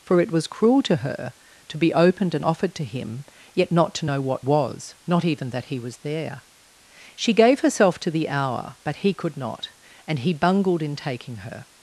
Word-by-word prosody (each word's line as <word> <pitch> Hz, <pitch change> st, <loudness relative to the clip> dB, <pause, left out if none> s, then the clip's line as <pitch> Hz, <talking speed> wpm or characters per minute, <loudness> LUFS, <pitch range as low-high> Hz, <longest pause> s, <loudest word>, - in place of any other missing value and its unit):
For 180 Hz, -2 st, +4 dB
it 175 Hz, -, +1 dB
was 165 Hz, -1 st, 0 dB
cruel 240 Hz, +6 st, +4 dB
to -, -, +2 dB
her, -, -, -7 dB, 0.3 s
to 155 Hz, -, -9 dB
be 165 Hz, +1 st, +3 dB
opened 175 Hz, 0 st, +4 dB
and 150 Hz, -, -3 dB
offered 165 Hz, +3 st, -1 dB
to 160 Hz, -, -5 dB
him, 125 Hz, +1 st, -9 dB, 0.3 s
yet 180 Hz, -1 st, +1 dB
not 170 Hz, -1 st, +3 dB
to 160 Hz, -, -3 dB
know 140 Hz, -2 st, -1 dB
what 130 Hz, -1 st, -4 dB
was, 145 Hz, +1 st, -1 dB
not 175 Hz, 0 st, +2 dB
even 145 Hz, -6 st, -2 dB
that 125 Hz, -1 st, -6 dB
he 140 Hz, -4 st, -6 dB
was 120 Hz, -1 st, -11 dB
there. 150 Hz, 0 st, -7 dB, 0.7 s
She 235 Hz, -, +2 dB
gave 235 Hz, +5 st, +7 dB
herself 220 Hz, -, +4 dB
to 180 Hz, -, -2 dB
the 160 Hz, -1 st, -2 dB
hour, 135 Hz, -3 st, -3 dB
but 150 Hz, -1 st, -5 dB
he 200 Hz, -1 st, +1 dB
could 165 Hz, -3 st, -6 dB
not, 130 Hz, -, -8 dB, 0.4 s
and 155 Hz, -3 st, -3 dB
he 180 Hz, +9 st, 0 dB
bungled 180 Hz, +2 st, +2 dB
in 145 Hz, -1 st, -4 dB
taking 125 Hz, -4 st, -8 dB
her. 95 Hz, -, -14 dB
160 Hz, 210 wpm, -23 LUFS, 140-180 Hz, 0.7 s, gave